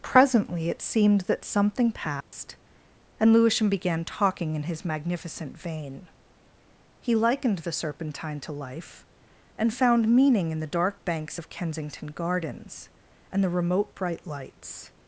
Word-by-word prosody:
Presently 225 -11 +5
it - - -4
seemed 210 -2 +4
that 180 - -2
something 210 +4 +2
passed 145 -9 -7 0.6
and 225 0 +7
Lewisham 225 -2 +5
began 180 -4 -1
talking 175 -3 -1
in 150 - -3
his 165 0 -6
magnificent 165 -2 -5
vein. 155 -2 -9 0.9
He 240 - 0
likened 230 -2 +2
the 170 +1 -6
Serpentine 155 -1 -5
to 155 - -9
Life, 145 +2 -11 0.5
and 225 +1 +2
found 240 -2 +4
Meaning 235 -8 +5
in 160 - -4
the 155 - -4
dark 180 +6 -1
banks 165 -2 -4
of 170 - -10
Kensington 155 -3 -7
Gardens 170 +1 -5 0.4
and 195 +1 +2
the 185 - +2
remote 180 +3 0
bright 175 -3 -5
lights. 140 -5 -10
175 Hz, 140 wpm, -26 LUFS, 155-210 Hz, 0.9 s, and